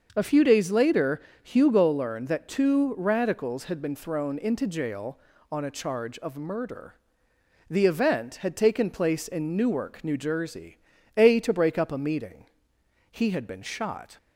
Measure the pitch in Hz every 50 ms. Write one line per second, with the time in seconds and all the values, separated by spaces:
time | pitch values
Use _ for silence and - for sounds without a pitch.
0 | _ _ - 208 202 - - 294 302 262 220 214 185 170 202 220 262 320 285 196
1 | 143 135 147 - - - - _ _ - - 247 285 302 220 202 180 160 151 139
2 | 131 117 113 113 123 131 160 143 - - - - 269 277 277 277 285 269 240 175
3 | 180 202 214 226 240 220 170 - 147 123 120 135 - - 180 151 147 147 143 -
4 | - 170 160 151 147 143 139 147 - 220 233 - 269 208 165 160 135 117 101 98
5 | 101 123 135 _ _ _ _ _ _ _ 156 151 143 139 - - - 160 131 120
6 | 117 117 123 - - 160 131 143 147 165 196 226 247 208 - - - - _ _
7 | _ _ _ _ _ _ _ _ _ _ _ _ _ _ 156 196 196 190 160 156
8 | 247 311 170 120 113 123 - - - 185 156 - 220 220 226 - 226 180 - -
9 | 180 160 160 156 - - - 165 151 156 170 190 240 247 190 135 101 - - -
10 | - 156 147 127 127 151 160 165 165 156 - 92 82 85 - _ _ _ _ _
11 | _ _ _ 214 220 233 233 233 226 - 202 180 165 160 156 - 160 - 147 135
12 | 143 151 156 143 117 92 85 - - _ _ _ _ _ _ _ _ _ _ _
13 | _ _ _ - 233 220 185 156 117 - 95 92 - - - - 226 190 101 -
14 | - _ - _ _ _ _